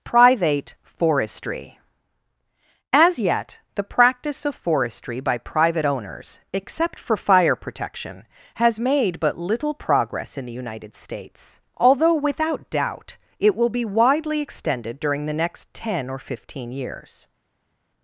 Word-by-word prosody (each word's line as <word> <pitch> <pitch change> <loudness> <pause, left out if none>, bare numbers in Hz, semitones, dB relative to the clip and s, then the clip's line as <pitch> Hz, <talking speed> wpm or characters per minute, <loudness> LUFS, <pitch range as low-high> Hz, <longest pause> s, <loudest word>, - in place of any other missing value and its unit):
PRIVATE 235 - +5
FORESTRY 145 -10 -2 1.1
As 330 +6 +7
yet, 455 - -2
the 200 - -1
practice 250 +7 +3
of 290 -2 -1
forestry 125 - -2
by 130 -3 0
private 160 +4 +1
owners, 130 -8 -2
except 255 - -1
for 220 - -1
fire 185 -4 +5
protection, - - -9 0.3
has 235 -1 +3
made 250 -8 +1
but 155 +1 0
little 230 +12 -2
progress - - -1
in 135 - -6
the 120 0 -9
United 110 -3 -10
States, - - -6 0.2
although 280 +7 +5
without 310 +1 -2
doubt - - -3 0.2
it 420 -1 +4
will 235 0 +2
be 240 0 -2
widely 280 +9 +2
extended 120 - -3
during 145 0 -1
the 150 - -3
next 165 +3 -3
ten 175 - -4
or 135 0 -6
fifteen 125 -1 -9
years. 130 -1 -8
190 Hz, 130 wpm, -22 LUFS, -, 1.1 s, As